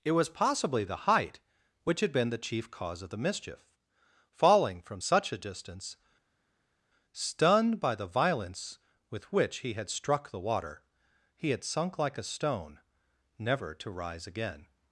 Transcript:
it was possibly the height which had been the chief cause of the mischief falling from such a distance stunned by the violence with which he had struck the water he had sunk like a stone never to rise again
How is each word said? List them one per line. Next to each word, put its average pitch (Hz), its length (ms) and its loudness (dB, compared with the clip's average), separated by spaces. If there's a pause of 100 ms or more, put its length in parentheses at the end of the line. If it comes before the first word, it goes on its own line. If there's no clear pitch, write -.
it 151 80 0
was 165 180 4
possibly 202 540 0
the 92 220 -6
height 175 340 2 (440)
which 165 160 0
had 196 120 0
been 120 200 2
the 113 140 -6
chief 113 260 -4
cause 87 300 -6
of 95 100 -10
the 107 120 -6
mischief - 540 -6 (540)
falling 160 500 6
from 98 200 -10
such - 280 2
a 107 80 -4
distance 95 600 -10 (1160)
stunned 214 680 4
by 123 160 0
the 101 120 -6
violence 113 720 -2 (320)
with - 200 -8
which 175 280 2
he 117 160 -6
had 104 160 -6
struck - 400 -2
the 92 120 -8
water 95 400 -2 (540)
he 156 140 -2
had 117 120 -2
sunk 175 360 -4
like 143 180 -2
a 110 60 -8
stone 95 580 -4 (560)
never 107 380 -2
to - 160 -10
rise 85 360 -8
again 92 400 -8 (240)